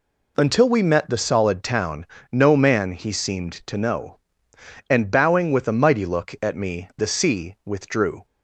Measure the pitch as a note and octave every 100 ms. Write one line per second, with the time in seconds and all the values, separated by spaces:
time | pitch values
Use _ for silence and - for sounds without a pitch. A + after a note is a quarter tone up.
0 | _ _ _ - C#3+ - B3 A#3 F3+ D3+
1 | - B2 - A#2+ G#2+ F#2 - A#2+ F2 D2+
2 | F2 - _ B2 C#3 D3 C#3 A2+ F#2+ F2
3 | A2 G2 - F#2+ F2 - - G#2 A2+ F2+
4 | - - _ _ _ _ - - _ B2
5 | G#2 C3+ D3+ F3 E3+ C3 B2 A2+ D3+ B2
6 | F2+ F2 - - G#2+ - F#2+ F2 F#2+ -
7 | G#2+ - F3+ G2+ E2 - - G2 - A2+
8 | F#2+ - _ _